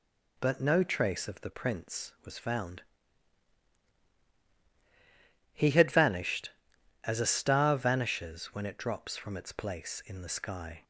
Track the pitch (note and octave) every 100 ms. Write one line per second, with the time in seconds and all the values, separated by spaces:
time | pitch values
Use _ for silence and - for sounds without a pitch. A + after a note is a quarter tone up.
0 | _ _ _ _ B2+ C3+ C3+ F3 F#3 -
1 | G#2+ F2+ - G2 F#2+ - C3 F#2+ - -
2 | - _ - - A#2+ A#2+ F2 F2+ - _
3 | _ _ _ _ _ _ _ _ _ _
4 | _ _ _ _ _ _ _ _ _ _
5 | _ _ _ _ _ - D3+ C#3 E3 E3+
6 | D3 F2+ F#2+ - - _ _ _ _ _
7 | - A2+ A2+ - - C#3 D3 C#3 B2 C3
8 | A#2 - E2 E2 - G#2+ G2+ - A#2+ G#2+
9 | - - - F#2+ - - G#2 F2 - -
10 | - F#2+ F2 - - F#2 E2 D#2+